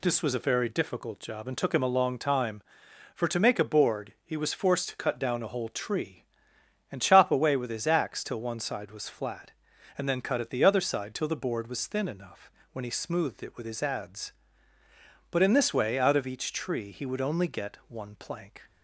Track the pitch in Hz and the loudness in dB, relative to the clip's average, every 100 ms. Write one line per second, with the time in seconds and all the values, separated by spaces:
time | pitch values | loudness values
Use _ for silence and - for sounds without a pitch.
0 | 180 - 151 120 - 127 120 135 156 123 | 0 0 0 0 2 2 2 -2 -4 -4
1 | 117 104 - 107 113 127 180 151 127 127 | -8 -10 -10 -8 -8 -2 0 2 2 2
2 | 127 127 143 139 117 104 _ - - - | 0 0 0 0 0 -6 _ -20 -20 -20
3 | - - 170 175 214 247 151 151 135 107 | -20 -4 0 4 4 4 2 4 4 2
4 | 104 _ _ 156 147 - 190 175 - - | -6 _ _ -4 -4 0 2 2 0 -4
5 | 156 131 127 120 110 120 113 - - 196 | -4 -2 -2 -2 -4 -6 -6 -8 -4 -4
6 | 98 92 _ _ _ _ _ _ _ 135 | -4 -12 _ _ _ _ _ _ _ -6
7 | - 190 185 139 151 139 120 113 156 160 | 8 8 8 4 4 2 0 -2 2 2
8 | 107 - - 117 120 117 - 110 104 104 | 2 -6 -6 -4 -4 -6 -6 -8 -8 -12
9 | - - 127 95 - _ _ _ - - | -14 -6 -6 -6 -14 _ _ _ -14 -4
10 | 139 127 - 123 117 123 135 190 - 110 | -2 -2 0 -2 0 6 6 6 -2 -6
11 | 104 - 151 147 127 117 113 123 - 208 | -6 -4 -4 -2 -2 -2 -4 -8 -6 -4
12 | 190 98 95 - - _ _ - 123 - | -4 -6 -14 -20 -20 _ _ -8 -6 -6
13 | - 175 151 - 113 - 113 113 143 127 | -2 -2 -2 -4 -10 -8 -8 -4 -4 -4
14 | 92 92 - _ _ _ _ _ _ - | -8 -12 -14 _ _ _ _ _ _ -20
15 | - - _ 170 190 254 - 135 110 131 | -20 -20 _ 2 4 4 4 2 2 2
16 | 131 147 127 127 - - - 147 101 95 | 4 2 0 -8 -8 -8 -4 -4 -6 -8
17 | 135 127 135 170 175 117 101 - _ 117 | -6 -2 -2 0 -2 -2 -8 -10 _ -10
18 | 104 104 - 110 101 - - _ | -10 -14 -12 -12 -12 -20 -20 _